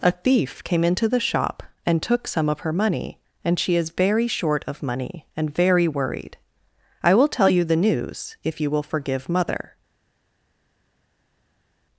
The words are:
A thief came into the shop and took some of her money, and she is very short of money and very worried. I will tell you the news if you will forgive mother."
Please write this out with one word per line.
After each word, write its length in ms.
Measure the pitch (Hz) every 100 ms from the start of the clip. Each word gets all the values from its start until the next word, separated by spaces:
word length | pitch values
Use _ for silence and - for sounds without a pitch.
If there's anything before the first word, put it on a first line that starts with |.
A 80 | 180
thief 520 | - 254 262 131 -
came 200 | - 170
into 240 | 170 180 220
the 120 | 247
shop 420 | - 139 131 - - _
and 160 | - 165
took 260 | - 240 -
some 220 | 165 151
of 120 | 151
her 120 | 165
money, 480 | 165 214 139 127 - _ _
and 140 | - 175
she 160 | -
is 160 | 170 160
very 360 | - 190 214 233
short 380 | - 160 147 -
of 160 | 143
money 440 | 135 127 127 156 _ -
and 160 | 156
very 340 | 151 180 180 170
worried. 500 | 139 131 - - - _ _ _ _ _ _
I 100 | 170
will 140 | 202 294
tell 220 | - 190
you 140 | 180
the 120 | 165
news 600 | 160 208 135 - - - -
if 180 | 160 -
you 100 | 147
will 120 | 147
forgive 460 | 147 156 139 131 131
mother." 480 | 175 170 - - _ _ _ _ _ _ _ _ _ _ _ _ _ _ _ _ _ _ _ _ _ _